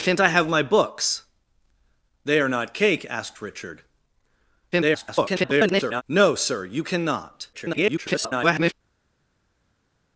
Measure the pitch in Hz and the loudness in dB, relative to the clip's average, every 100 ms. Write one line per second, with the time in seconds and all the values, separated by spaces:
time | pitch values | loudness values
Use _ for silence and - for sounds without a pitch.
0 | 185 180 185 175 160 160 139 208 113 - | 0 2 4 4 4 0 4 2 2 -2
1 | - - _ _ _ _ _ _ _ _ | -4 -4 _ _ _ _ _ _ _ _
2 | _ _ 139 151 135 123 113 - 208 160 | _ _ 0 0 2 0 -4 0 2 2
3 | - 113 107 - 101 - 92 82 _ _ | -4 -10 -10 -12 -14 -12 -14 -16 _ _
4 | _ _ _ _ _ _ _ 175 156 151 | _ _ _ _ _ _ _ 0 2 0
5 | - - - 190 185 143 190 190 123 120 | -2 -2 0 0 2 2 4 2 0 -4
6 | - 170 196 120 - 117 92 131 156 180 | 0 4 4 4 -2 -4 -4 -6 -4 -4
7 | 165 113 80 _ - - - 156 202 156 | -2 -4 -6 _ -18 -12 -6 -2 0 -2
8 | - 180 - 123 156 160 165 - _ _ | -2 -4 -2 0 0 2 -2 -2 _ _
9 | _ _ _ _ _ _ _ _ _ _ | _ _ _ _ _ _ _ _ _ _
10 | _ | _